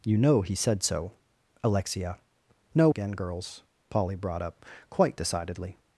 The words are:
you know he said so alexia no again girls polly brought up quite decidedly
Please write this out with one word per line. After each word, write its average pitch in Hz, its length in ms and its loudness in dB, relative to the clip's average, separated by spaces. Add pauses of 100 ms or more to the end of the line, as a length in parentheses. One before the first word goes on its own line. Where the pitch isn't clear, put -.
you 107 140 2
know 131 240 6
he 95 140 -2
said 101 260 0
so 85 320 -4 (500)
alexia 98 540 -2 (560)
no 160 160 6
again 104 240 0
girls 90 500 -8 (260)
polly 98 260 0
brought 90 280 -6
up - 220 -10 (260)
quite - 260 2
decidedly 90 640 -6 (200)